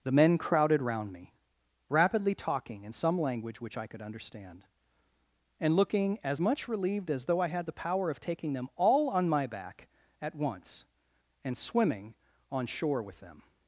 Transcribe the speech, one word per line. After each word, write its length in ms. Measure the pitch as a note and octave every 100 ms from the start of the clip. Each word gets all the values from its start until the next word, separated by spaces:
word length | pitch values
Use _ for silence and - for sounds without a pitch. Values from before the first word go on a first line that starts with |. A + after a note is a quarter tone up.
The 80 | C3+
men 260 | C#3 D#3+ E3+
crowded 440 | - D#3+ D#3 D3+
round 300 | B2 A2+ G#2
me, 200 | F2+ F2 _ _ _ _ _ _
rapidly 440 | D3+ F3+ A3 G3
talking 500 | - - C#3 - G#2
in 100 | G#2
some 260 | - E3 F3+
language 420 | D3 A#2+ A2+ A2+
which 160 | A#2 -
I 100 | A2
could 140 | G#2+
understand, 640 | G#2+ A2 - G#2+ F#2 F#2+ _ _ _ _ _ _ _ _ _ _
and 160 | D#3+
looking 420 | E3 G3 G3+ G3 G3+
as 180 | - C#3+
much 300 | F#3 C#4+ -
relieved 420 | G#3+ F#3+ G#3 F3
as 140 | C3+
though 160 | B2+ F3
I 80 | F3
had 180 | F3 E3+
the 60 |
power 360 | - E3+ F#3+ F3+
of 120 | C#3+
taking 320 | - E3+ D#3
them 160 | C3 B2+ -
all 320 | F#3+ C#4 D4
on 200 | F#3+ F3
my 180 | D3 C3
back 420 | G#2 F#2 - - _ _ _
at 140 | D3+
once, 500 | D3+ C#3+ F#2+ - - _ _ _ _ _ _
and 140 | C3+ B2
swimming 580 | - A#3 G3+ G#2 G#2 - _ _ _
on 160 | C3+ A#2+
shore 360 | - D#3 C3+
with 160 | G2+ -
them. 240 | F2+ D#2 _ _